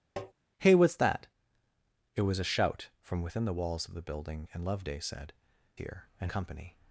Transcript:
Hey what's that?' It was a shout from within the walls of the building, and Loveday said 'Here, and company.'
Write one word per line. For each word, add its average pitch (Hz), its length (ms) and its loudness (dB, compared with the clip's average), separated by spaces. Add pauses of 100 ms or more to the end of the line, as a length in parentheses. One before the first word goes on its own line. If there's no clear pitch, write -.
(580)
Hey 190 140 8
what's 175 220 8
that?' - 320 0 (880)
It 110 60 0
was 98 180 2
a 92 60 -2
shout - 420 0 (140)
from 90 200 -4
within 98 240 -4
the 101 80 -2
walls 85 360 -4
of 87 60 -14
the 85 60 -8
building, 78 520 -8
and 87 100 -6
Loveday 87 380 -6
said - 320 -10 (420)
'Here, - 340 -12 (120)
and 92 120 -4
company.' 85 500 -8 (140)